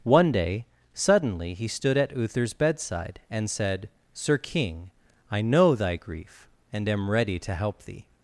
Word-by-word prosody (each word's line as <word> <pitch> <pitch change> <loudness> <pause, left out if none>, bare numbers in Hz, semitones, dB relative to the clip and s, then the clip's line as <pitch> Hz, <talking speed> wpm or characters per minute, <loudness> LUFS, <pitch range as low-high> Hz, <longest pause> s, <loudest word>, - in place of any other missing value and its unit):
One 155 +7 +7
day, 100 +1 -1 0.3
suddenly 105 - +3
he 115 +5 -6
stood 135 +5 0
at 140 0 +2
Uther's 120 -1 -1
bedside, 150 - -2
and 110 -1 -3
said: 95 -3 -2 0.3
"Sir 150 -1 +1
King, 90 - -4 0.4
I 105 0 -1
know 155 +7 +6
thy 100 -7 -1
grief, 80 -1 -12 0.2
and 105 0 -4
am 100 -1 -1
ready 105 -4 +1
to 95 - -6
help 105 0 -4
thee. - - -15
105 Hz, 160 wpm, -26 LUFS, 95-135 Hz, 0.4 s, One